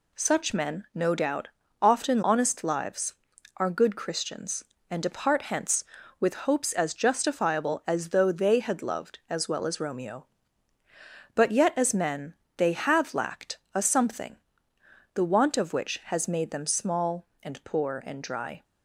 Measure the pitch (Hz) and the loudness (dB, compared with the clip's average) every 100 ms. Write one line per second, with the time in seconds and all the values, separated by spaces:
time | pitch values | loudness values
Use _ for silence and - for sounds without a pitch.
0 | _ - - 320 - 180 147 160 - - | _ -6 0 0 0 -2 -2 -6 -10 -2
1 | 170 170 147 143 - _ _ _ 202 233 | 0 2 0 -2 -8 _ _ _ 4 4
2 | - 247 185 233 247 - 165 143 - - | 2 0 4 2 2 -2 -2 -2 -4 -6
3 | - _ _ _ - - 185 180 233 - | -8 _ _ _ -20 -4 -2 4 2 2
4 | - 180 - - - - - _ _ 175 | -6 -6 -6 -8 -8 -8 -10 _ _ -4
5 | 175 - 269 285 - 170 - - - - | -4 -2 0 0 0 -6 -2 -2 -4 -20
6 | - _ 185 - - 285 - 185 160 - | -20 _ -2 0 0 0 0 0 -2 2
7 | 240 262 - 285 170 156 151 156 - 170 | 0 2 -2 0 0 0 -2 -4 -2 -2
8 | 165 190 190 170 196 233 233 208 127 82 | 2 4 4 4 4 4 2 -4 -4 -4
9 | 82 - _ 165 - 151 156 160 151 127 | -6 -20 _ -6 -2 -2 -2 -4 -6 -6
10 | 120 123 - _ _ _ _ _ _ - | -10 -12 -16 _ _ _ _ _ _ -20
11 | - - - - 226 220 320 - 247 196 | -20 -20 -4 2 4 6 4 4 0 2
12 | 160 143 143 - _ - 175 170 - 320 | -2 -4 -10 -16 _ 0 0 2 2 2
13 | 302 - 113 - - - _ 190 196 262 | 2 -4 -4 -8 -14 -14 _ -2 2 2
14 | 240 - - - _ _ _ _ _ - | 2 -2 -12 -14 _ _ _ _ _ -20
15 | _ - 175 202 285 277 165 139 - - | _ -2 2 4 4 2 0 -2 -4 -8
16 | - 170 - 170 160 147 151 - 196 175 | -4 -4 -2 -2 -2 -6 -4 -4 -2 -2
17 | 170 175 _ _ 151 139 - 160 143 135 | -2 -4 _ _ -12 -12 -4 -2 -2 -6
18 | - 139 139 123 139 156 _ _ | -10 -12 -8 -6 -6 -10 _ _